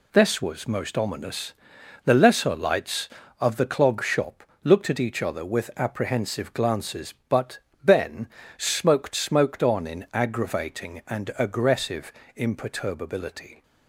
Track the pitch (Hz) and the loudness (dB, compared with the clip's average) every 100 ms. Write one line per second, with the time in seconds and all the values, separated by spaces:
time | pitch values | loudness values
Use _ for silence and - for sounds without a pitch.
0 | _ 202 208 - 85 - - 104 82 123 | _ 4 4 2 -6 -6 -4 -4 -2 -2
1 | 107 76 90 - - _ _ - - - | -2 -4 -8 -10 -12 _ _ -20 -20 -4
2 | - 123 226 - - 78 80 87 - - | 4 8 8 6 -2 -2 -2 -2 -2 -8
3 | - - - _ 123 110 123 - 139 107 | -8 -16 -20 _ -2 0 -2 4 2 2
4 | - - 73 _ - _ 143 202 - 139 | -2 -2 -4 _ -20 _ 2 4 4 -2
5 | 120 - 95 78 87 117 - - 123 - | -2 -2 -6 -6 -2 -2 -2 -4 -6 -4
6 | 107 123 101 - 95 - 117 110 - 85 | -2 -2 -2 -6 -6 -2 0 0 -4 -10
7 | 78 - _ 127 127 - _ _ 139 175 | -12 -16 _ 0 0 -16 _ _ 6 6
8 | 78 78 113 - - - - - 170 143 | 4 -8 -12 -12 -20 -8 -4 0 4 2
9 | - - - 147 139 - 131 104 80 85 | 0 -8 0 2 2 2 0 0 -4 -10
10 | - 110 120 120 98 85 80 - 90 85 | -6 -2 -2 -2 -4 -4 -6 -10 -12 -14
11 | - 110 95 - 110 117 123 127 - 82 | -8 -8 -6 -4 -4 0 0 0 -2 -8
12 | - - - - 117 107 113 - 104 85 | -10 -20 -20 -6 -4 -4 -8 -6 -6 -6
13 | 82 95 85 - - - _ _ | -8 -8 -8 -12 -18 -20 _ _